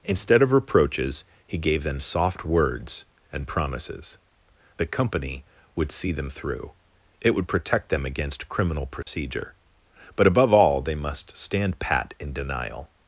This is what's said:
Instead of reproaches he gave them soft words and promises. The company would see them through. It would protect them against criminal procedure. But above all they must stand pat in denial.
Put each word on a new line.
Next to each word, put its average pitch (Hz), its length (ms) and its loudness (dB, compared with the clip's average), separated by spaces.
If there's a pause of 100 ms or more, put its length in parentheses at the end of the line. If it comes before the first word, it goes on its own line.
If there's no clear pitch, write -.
Instead 117 380 4
of 131 100 6
reproaches 73 720 2 (200)
he - 120 -6
gave 78 260 0
them 71 160 -4
soft 87 460 -2
words 76 600 0 (260)
and 69 160 -6
promises. - 680 -6 (600)
The - 100 -2
company 67 580 -4 (300)
would 80 160 -2
see - 220 0
them 69 160 -4
through. - 440 -8 (480)
It 117 140 2
would 92 140 -2
protect 98 400 0
them 69 160 0
against 71 440 -6
criminal 78 380 -2
procedure. - 680 -8 (600)
But 101 120 6
above 110 260 6
all 80 280 6
they 78 140 -4
must 73 420 -6
stand 98 420 -2
pat - 400 -4
in 69 140 -8
denial. 65 580 -8 (160)